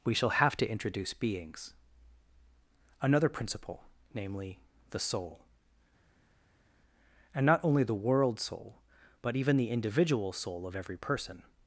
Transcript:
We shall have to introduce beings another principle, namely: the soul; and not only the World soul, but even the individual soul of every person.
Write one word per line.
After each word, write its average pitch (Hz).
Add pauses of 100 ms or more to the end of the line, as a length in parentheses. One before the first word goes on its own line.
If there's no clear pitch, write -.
We 117
shall 117
have 143
to 113
introduce 104
beings 90 (1300)
another 143
principle, - (300)
namely: 98 (280)
the 95
soul; - (1900)
and 135
not 160
only 143
the 110
World 120
soul, - (400)
but 120
even 135
the 120
individual 110
soul 90
of 92
every 92
person. 92 (240)